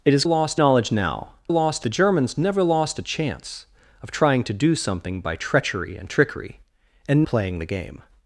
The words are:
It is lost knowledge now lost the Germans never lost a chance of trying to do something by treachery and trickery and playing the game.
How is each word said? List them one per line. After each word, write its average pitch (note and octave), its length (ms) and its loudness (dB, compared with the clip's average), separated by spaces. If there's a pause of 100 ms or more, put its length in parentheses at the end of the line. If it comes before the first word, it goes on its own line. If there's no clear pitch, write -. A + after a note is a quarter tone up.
It C#3+ 120 6
is C#3+ 100 2
lost D#3+ 380 0
knowledge C3 380 4
now F2 400 -2 (140)
lost D#3+ 380 0
the A#2+ 80 -4
Germans F3 480 2
never G3 240 0
lost D#3+ 380 0
a - 20 -10
chance - 640 -8 (340)
of - 120 -14
trying C3+ 320 4
to A2 100 -4
do D3 220 2
something F#2+ 460 -4
by E2 140 -4
treachery F2+ 600 -2
and F#2 120 -14
trickery - 520 -2 (480)
and D3 180 4
playing F#2+ 320 -2
the D#2+ 80 -6
game. F2+ 360 -8 (240)